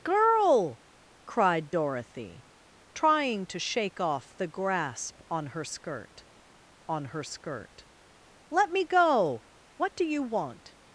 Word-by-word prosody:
"Girl!" 425 +2 +5 0.5
cried 170 -9 +2
Dorothy, 140 -8 -5 0.5
trying 290 -11 +3
to 180 - -8
shake 200 0 -2
off 150 -9 -2
the 190 -2 -5
grasp 160 - -3
on 160 -3 -4
her 155 +2 -8
skirt - - -10 0.6
on 155 -3 -4
her 150 +2 -8
skirt. - - -11 0.6
"Let 380 +4 +3
me 380 +1 +2
go! 350 -2 +4 0.3
What 370 +3 -2
do 370 - 0
you 300 -4 -1
want?" 200 - -6
190 Hz, 120 wpm, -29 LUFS, -, 0.6 s, Girl